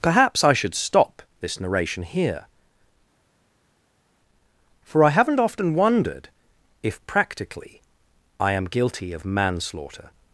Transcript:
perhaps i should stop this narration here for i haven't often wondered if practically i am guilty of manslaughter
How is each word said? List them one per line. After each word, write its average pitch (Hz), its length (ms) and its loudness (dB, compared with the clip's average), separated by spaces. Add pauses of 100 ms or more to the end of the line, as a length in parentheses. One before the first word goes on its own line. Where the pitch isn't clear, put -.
perhaps 220 420 2
i 143 100 6
should 101 200 -2
stop - 480 0 (200)
this - 180 -8
narration 92 440 -4
here 120 440 -4 (2250)
for 156 220 4
i 147 60 6
haven't 247 280 2
often 202 360 0
wondered 180 540 0 (540)
if - 240 -6
practically - 760 -6 (560)
i 98 140 2
am 95 120 -2
guilty 98 480 -4
of 85 120 -12
manslaughter 92 840 -6 (220)